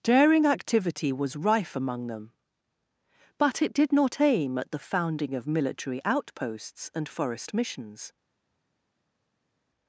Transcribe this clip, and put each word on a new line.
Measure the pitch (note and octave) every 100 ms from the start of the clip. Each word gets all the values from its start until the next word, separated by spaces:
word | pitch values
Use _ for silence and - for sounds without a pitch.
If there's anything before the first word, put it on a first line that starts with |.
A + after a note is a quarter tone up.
Daring | - B3+ D4 D#4+ D4+
activity | A#3 - A3+ F3+ - C#3+
was | C3 C#3
rife | D3 F#3+ A3 F3
among | C3+ C3 B2 A#2+
them, | A2+ A2 _ _ _ _ _ _ _ _ _ _ _
but | D4 -
it | D4+
did | - D4
not | D4 C4+ -
aim | D4 A3 C3+ B2+
at | -
the | C#3+
founding | - F#3 E3+ D#3 C#3+
of | C3
military | B2 D#3+ C3+ - C#3 B2+
outposts | G3 A#3+ - - B2 A2 - - -
and | E3 D3+
forest | - C#3 A#2 -
missions. | G#3 A#3+ - G#2+ G#2+ - _ _ _ _ _ _ _ _ _ _ _ _ _ _ _ _ _